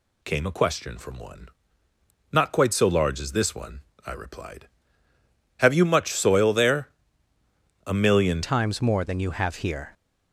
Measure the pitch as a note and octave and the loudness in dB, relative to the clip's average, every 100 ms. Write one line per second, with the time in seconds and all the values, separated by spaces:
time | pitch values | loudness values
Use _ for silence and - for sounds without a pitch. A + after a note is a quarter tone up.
0 | _ _ - D2 F2+ - E2+ - C2 A1+ | _ _ -6 -4 -4 -2 -2 -2 -12 -14
1 | - B1+ G#1 G1+ - _ _ _ _ _ | -14 -14 -16 -18 -20 _ _ _ _ _
2 | _ _ _ D3+ D3 - B2+ - G#2 E2+ | _ _ _ -2 0 2 2 4 2 4
3 | D2+ C2 C#2 G#2 A2 - A1 C2 _ _ | 2 -2 -4 -2 -2 -4 -14 -16 _ _
4 | - A1+ G#1+ - - G1+ - _ _ _ | -14 -14 -14 -16 -16 -18 -20 _ _ _
5 | _ _ _ _ _ _ B2+ D3+ F3 D#3+ | _ _ _ _ _ _ 2 4 4 2
6 | - - G#2 F#2+ G#2+ G#2+ A#2+ D3 - _ | 0 0 2 4 4 4 2 0 -6 _
7 | _ _ _ _ _ _ _ _ - G2 | _ _ _ _ _ _ _ _ -4 0
8 | G#2 G2+ F#2+ E2 - B2+ A2 G2+ A#2+ G2+ | 4 4 4 0 -2 -2 0 0 0 0
9 | F2 F#2 F#2+ - F#2 - F#2+ D2 C#2+ _ | -2 -4 -4 -2 -4 -2 -6 -6 -10 _
10 | _ _ _ | _ _ _